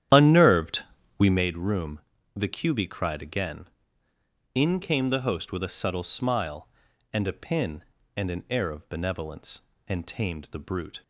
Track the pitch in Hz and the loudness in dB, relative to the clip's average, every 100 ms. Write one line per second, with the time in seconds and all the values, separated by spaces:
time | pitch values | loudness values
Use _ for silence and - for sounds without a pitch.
0 | _ 139 147 170 156 87 78 - - _ | _ 8 10 8 8 6 2 -8 -10 _
1 | _ _ 101 92 90 82 95 101 78 78 | _ _ 4 4 0 -2 -2 -2 -4 -10
2 | _ _ _ 104 101 - 165 123 90 - | _ _ _ -6 -6 -2 -2 -2 -4 -4
3 | 85 76 71 98 90 76 87 _ _ _ | -4 -4 -6 -6 -6 -8 -16 _ _ _
4 | _ _ _ _ _ 131 156 185 - 143 | _ _ _ _ _ 0 2 0 -2 -2
5 | 131 131 127 87 - 90 90 - 98 90 | 0 0 -2 -4 -6 -6 -6 -4 -4 -4
6 | 87 - 127 120 82 73 - _ _ _ | -6 -4 -2 -2 -4 -10 -16 _ _ _
7 | _ 107 98 - - 165 101 78 _ _ | _ -4 -4 -6 -4 -2 -2 -6 _ _
8 | _ - 95 87 - 123 90 78 _ 82 | _ -6 -4 -6 -4 -4 -2 -6 _ -6
9 | 90 90 78 76 - - _ _ - 92 | -4 -4 -8 -10 -14 -18 _ _ -6 -6
10 | - - 101 80 73 80 73 92 80 - | -6 -6 -4 -6 -10 -12 -6 -6 -6 -14